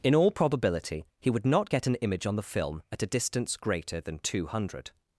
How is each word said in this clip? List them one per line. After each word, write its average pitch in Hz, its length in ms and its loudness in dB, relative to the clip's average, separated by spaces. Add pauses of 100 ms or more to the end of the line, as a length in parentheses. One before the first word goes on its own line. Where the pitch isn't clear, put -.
In 139 120 6
all 175 160 6
probability, 101 720 0 (140)
he - 100 2
would 113 160 0
not 165 240 4
get 135 180 0
an 127 100 2
image 98 300 -2
on 104 120 0
the 107 40 -2
film 78 480 -4
at - 120 -8
a 110 40 0
distance - 520 -2
greater 85 420 -2
than 80 200 -8
two 87 260 -2
hundred. 95 460 -6 (280)